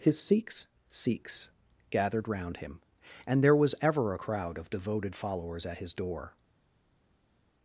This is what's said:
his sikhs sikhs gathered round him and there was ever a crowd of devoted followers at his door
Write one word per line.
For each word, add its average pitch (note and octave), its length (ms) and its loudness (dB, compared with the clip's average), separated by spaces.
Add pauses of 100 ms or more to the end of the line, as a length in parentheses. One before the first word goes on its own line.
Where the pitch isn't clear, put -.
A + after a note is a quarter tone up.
his D3+ 180 4
sikhs - 480 2 (220)
sikhs - 600 0 (400)
gathered G#2 360 0
round F#2 300 -4
him D2+ 240 -12 (460)
and C3+ 160 4
there D3 120 8
was D3 280 4
ever C#3+ 320 2
a F#2 40 -2
crowd F#2 400 -4
of - 120 -12
devoted G2+ 440 -4
followers E2+ 520 -6
at E2+ 140 -8
his F2+ 140 -8
door F2+ 440 -8 (1300)